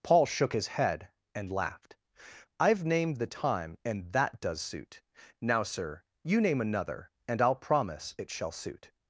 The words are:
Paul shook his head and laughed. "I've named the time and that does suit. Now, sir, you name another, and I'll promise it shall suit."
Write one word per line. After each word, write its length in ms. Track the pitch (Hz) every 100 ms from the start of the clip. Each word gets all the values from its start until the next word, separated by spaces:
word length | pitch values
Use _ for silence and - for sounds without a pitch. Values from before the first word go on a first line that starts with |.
Paul 220 | - 170
shook 280 | 143 - 135
his 160 | 113 -
head 420 | - 117 78 - _ _
and 160 | 107 95
laughed. 460 | 95 87 - _ - _ _ - - - _
"I've 240 | 175 214
named 320 | 160 165 165 131
the 100 | 117
time 520 | - 143 98 82 87
and 280 | 120 104 90
that 280 | 127 143 -
does 200 | 95 80
suit. 420 | - 78 - - _ - - _
Now, 220 | 113 113
sir, 400 | 101 - 82 76 _ _
you 160 | 156 220
name 220 | 208 139
another, 480 | 110 104 82 65 85 _ -
and 140 | 113
I'll 140 | 120 131
promise 600 | - 151 101 78 - -
it 120 | 92
shall 220 | - 82
suit." 400 | - - - - _